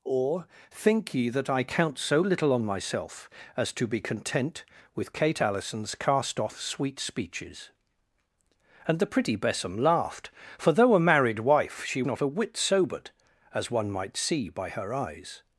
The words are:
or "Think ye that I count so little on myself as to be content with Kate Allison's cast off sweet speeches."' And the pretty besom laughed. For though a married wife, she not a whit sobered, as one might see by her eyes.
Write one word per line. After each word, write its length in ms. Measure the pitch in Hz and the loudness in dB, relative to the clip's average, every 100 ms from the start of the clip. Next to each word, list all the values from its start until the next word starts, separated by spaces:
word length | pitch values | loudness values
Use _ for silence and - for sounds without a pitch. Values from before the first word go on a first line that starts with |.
or 440 | - 131 131 170 - - - | 0 0 0 -2 -6 -20 -20
"Think 440 | - 214 220 - | 2 4 4 0
ye 160 | 131 120 | 0 0
that 200 | 135 135 | 0 0
I 140 | 131 | 0
count 340 | 123 - 165 131 | 0 2 0 0
so 220 | - 147 | 2 2
little 320 | 196 180 151 | 4 2 2
on 140 | 123 | 2
myself 640 | 107 95 - 110 78 - - - - | 0 -2 -2 -4 -6 -12 -18 -20 -10
as 160 | - 113 | -4 -4
to 140 | - 113 | -2 -2
be 140 | 113 | -2
content 640 | - 107 - 143 135 - - - - | -4 -6 -2 -2 -2 -4 -20 -20 -14
with 200 | - 101 | -8 -8
Kate 280 | - 156 - | 0 0 2
Allison's 540 | 110 98 - 113 104 | 0 -2 -6 -8 -8
cast 440 | - - 139 - - | -2 0 2 0 -4
off 200 | 107 - | -6 -6
sweet 400 | - - 139 135 | -10 -4 -4 -4
speeches."' 720 | - - 87 - 85 78 - _ _ _ _ _ _ _ _ _ _ _ - | -8 -6 -8 -8 -12 -16 -20 _ _ _ _ _ _ _ _ _ _ _ -2
And 120 | 165 | 0
the 60 | |
pretty 300 | - 269 - | 2 0 0
besom 420 | 107 117 - 92 98 | 0 -2 -2 -6 0
laughed. 540 | 147 165 98 - - - - - | 2 2 0 -8 -18 -20 -20 2
For 140 | - | 4
though 220 | 160 247 | 6 6
a 40 | 196 | 8
married 400 | 170 151 123 107 | 8 6 4 2
wife, 460 | 117 147 - - | 4 4 4 -6
she 180 | - 131 | -6 -4
not 160 | 127 110 | -2 0
a 60 | 143 | -2
whit 300 | 160 226 - | 0 -4 -4
sobered, 540 | - 196 156 73 - _ _ _ _ | 2 2 2 -2 -10 _ _ _ _
as 180 | 113 98 | -8 -2
one 200 | 117 104 | -2 -2
might 260 | 98 95 - | -4 -6 -6
see 320 | - 165 92 | -2 -2 -4
by 220 | - 92 | -6 -6
her 220 | - 98 | -6 -6
eyes. 500 | 135 101 80 - - _ | -6 -6 -10 -16 -20 _